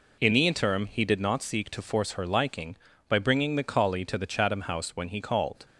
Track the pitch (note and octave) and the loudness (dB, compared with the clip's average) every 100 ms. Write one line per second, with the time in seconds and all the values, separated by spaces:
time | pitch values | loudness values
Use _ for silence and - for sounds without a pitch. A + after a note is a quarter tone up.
0 | _ _ A2+ A#2 E3+ D#3+ G#2 F#2+ G#2 - | _ _ 4 6 4 2 2 2 -2 -2
1 | G#2+ G#2 G2+ B2 - A2 G2+ - - A2 | 0 2 2 -2 -2 -4 -4 -10 -2 -2
2 | G2+ - F2+ G#2 C#3 - D#2+ - - _ | -2 -4 0 0 0 -6 -10 -12 -20 _
3 | _ G#2+ G2+ C3+ D3 D3 C3 C3 G2+ F#2 | _ 0 2 2 2 -2 0 2 2 0
4 | F#2 F#2+ F#2+ - G2+ G2 - E2+ - - | -4 -4 -2 0 0 0 -2 -4 -4 -6
5 | F2 G2+ - A2+ D2 - - | -6 -6 -2 -2 -2 -6 -20